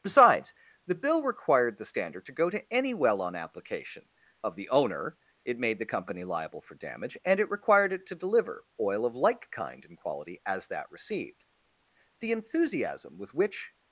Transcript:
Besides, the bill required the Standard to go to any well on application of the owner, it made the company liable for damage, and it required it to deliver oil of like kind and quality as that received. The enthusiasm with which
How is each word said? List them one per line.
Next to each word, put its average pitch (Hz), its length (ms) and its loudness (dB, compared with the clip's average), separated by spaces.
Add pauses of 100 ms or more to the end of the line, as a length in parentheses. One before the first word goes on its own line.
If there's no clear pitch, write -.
Besides, 233 500 8 (340)
the 180 80 0
bill 302 260 0
required 131 560 2
the 104 80 -10
Standard 90 400 -6
to - 60 -14
go 165 180 0
to 202 140 -6 (100)
any 254 200 0
well 117 280 2
on 90 140 -4
application 82 720 -10 (360)
of 101 100 -2
the 98 160 -10
owner, 120 480 2 (260)
it 120 140 -4
made 113 200 0
the 110 80 -4
company 90 380 -6
liable 80 360 -6
for - 160 -20
damage, 73 480 -10
and 190 160 2
it 208 100 -2
required 202 420 2
it 185 140 -8
to - 80 -10
deliver 190 500 -2 (160)
oil 104 240 0
of 120 120 -2
like 202 340 0
kind 67 340 -8
and 82 140 -20
quality 78 480 -8
as 95 220 -4
that - 220 -8
received. - 540 -8 (760)
The 226 140 -4
enthusiasm 143 840 -2
with 98 160 -12
which 202 380 -2 (200)